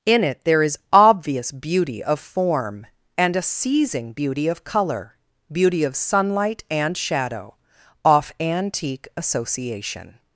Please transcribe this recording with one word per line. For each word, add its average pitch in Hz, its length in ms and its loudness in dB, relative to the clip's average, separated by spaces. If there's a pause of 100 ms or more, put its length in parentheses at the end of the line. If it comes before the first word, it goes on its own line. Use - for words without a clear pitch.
In 226 180 4
it 135 220 -2
there 160 180 4
is 147 160 -2 (120)
obvious 180 600 6
beauty 143 520 -2
of 151 160 0
form, 127 680 -4 (300)
and 180 180 0
a 185 60 0
seizing 240 720 -2
beauty 143 340 -2
of 165 160 -4
color, 156 540 -4 (340)
beauty 175 320 2
of 135 120 -2
sunlight 202 760 -2
and 156 260 -2
shadow, 120 580 -4 (480)
off 147 360 4
antique 165 760 -4
association. 113 1000 -6 (180)